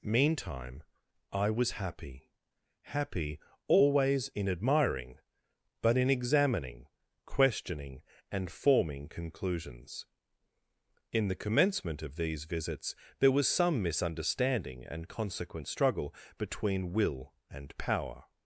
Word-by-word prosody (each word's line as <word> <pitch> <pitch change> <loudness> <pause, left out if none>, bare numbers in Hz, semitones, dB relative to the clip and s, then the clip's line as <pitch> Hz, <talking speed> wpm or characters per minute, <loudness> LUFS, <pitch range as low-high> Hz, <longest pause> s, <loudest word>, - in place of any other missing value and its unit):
Meantime, 100 - 0 0.5
I 100 +2 +1
was 120 +2 +1
happy; 70 -9 -8 0.5
happy, 80 - -3 0.3
always 140 -1 +5
in 100 -6 -2
admiring, 90 - +1 0.6
but 115 +1 +4
in 130 0 +3
examining, 125 - +2 0.4
questioning, 85 - 0 0.3
and 95 -3 -3
forming 80 - +2
conclusions. 85 -6 -6 1.0
In 110 -3 +2
the 95 - -1
commencement 105 - +2
of 75 -3 -8
these 80 -2 -3
visits, 80 -1 -4 0.2
there 135 - +7
was 140 0 +4
some 175 - +3
misunderstanding 85 - -1
and 80 +2 -8
consequent 105 -5 -6
struggle 75 - 0 0.2
between 95 -4 -2
Will 75 -12 -1
and 70 0 -12
Power. - - -2
95 Hz, 105 wpm, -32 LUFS, 75-125 Hz, 1.0 s, there